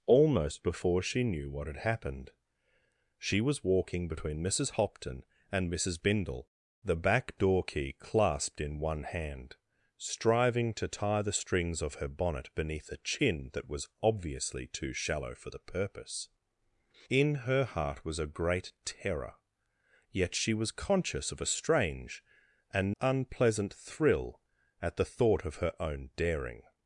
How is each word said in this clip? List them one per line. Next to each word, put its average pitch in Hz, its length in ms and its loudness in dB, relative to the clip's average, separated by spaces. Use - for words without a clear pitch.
Almost 120 580 6
before 90 380 2
she 127 220 -2
knew 78 260 -2
what 71 180 -6
had 71 100 -8
happened, 69 540 -4
she - 220 0
was 135 240 0
walking 90 440 2
between 78 340 -4
Missus 104 300 0
Hopton 69 520 -2
and 92 180 0
Missus 85 280 -2
Bindle, 85 500 0
the 87 120 2
back 95 420 2
door 92 260 4
key 69 360 -6
clasped 95 600 2
in 73 200 -4
one 78 240 -2
hand, 69 540 -8
striving 117 760 2
to - 140 -4
tie 104 340 0
the 101 120 -2
strings 85 500 0
of 73 120 -4
her 73 120 -6
bonnet 73 480 -2
beneath 78 340 -4
a - 80 -8
chin 76 560 -2
that - 160 -6
was 71 180 -4
obviously 78 640 -2
too 67 260 -6
shallow 65 440 -4
for - 160 -14
the - 80 -14
purpose. - 680 -6
In 143 260 4
her 131 280 0
heart 76 400 -2
was 78 140 -4
a 80 80 -2
great 87 480 -2
terror; 76 500 -6
yet 92 220 0
she - 220 0
was 110 160 -2
conscious - 600 0
of 71 100 -8
a - 100 -2
strange 76 720 0
and 98 300 0
unpleasant 127 720 2
thrill 73 680 0
at 87 140 -2
the 92 100 2
thought 110 400 4
of 78 120 -6
her 85 240 -2
own 71 340 -6
daring. 67 480 -2